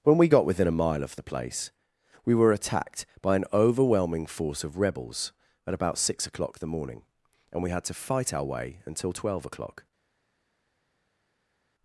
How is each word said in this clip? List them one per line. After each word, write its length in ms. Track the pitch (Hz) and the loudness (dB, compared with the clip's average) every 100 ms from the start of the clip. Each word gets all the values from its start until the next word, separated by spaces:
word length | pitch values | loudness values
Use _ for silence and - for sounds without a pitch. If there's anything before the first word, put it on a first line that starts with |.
When 140 | 147 165 | 6 6
we 120 | 170 | 8
got 180 | 143 80 | 6 6
within 200 | 92 87 | 2 2
a 60 | |
mile 320 | 82 82 76 | 2 0 0
of 120 | 69 - | -4 -10
the 60 | |
place 500 | - 67 62 - - _ _ _ _ _ | -10 -8 -6 -8 -10 _ _ _ _ _
we 100 | - | 2
were 200 | 117 113 | 6 6
attacked 520 | 104 - 98 - - - - | 4 0 -4 -4 -12 -14 -6
by 160 | 95 95 | 0 2
an 80 | 95 | 2
overwhelming 720 | 101 113 123 131 104 87 82 80 | 4 4 4 4 4 2 -2 -6
force 380 | - 80 73 | -4 -4 -4
of 140 | 78 82 | -8 -2
rebels 560 | 98 65 60 57 - _ _ _ - | -2 -2 -10 -10 -10 _ _ _ -8
at 60 | |
about 240 | 92 90 - | -2 -2 -2
six 280 | - - - | -4 -4 -8
o'clock 340 | - 85 - | -6 -8 -6
the 60 | 80 | -8
morning 360 | 82 69 57 _ _ _ _ _ | -6 -8 -12 _ _ _ _ _
and 100 | 85 | -6
we 80 | 90 | -4
had 140 | 87 | -4
to 100 | - | -6
fight 380 | - - 131 123 | -12 -4 -4 -2
our 140 | 73 69 | -4 -6
way 340 | 62 62 - - | -6 -8 -12 -12
until 260 | 80 92 | -6 -6
twelve 340 | 87 107 92 | -4 -6 -6
o'clock. 420 | - - - - _ _ _ _ _ _ _ _ _ _ _ _ _ _ _ _ _ _ _ _ | -8 -12 -12 -14 _ _ _ _ _ _ _ _ _ _ _ _ _ _ _ _ _ _ _ _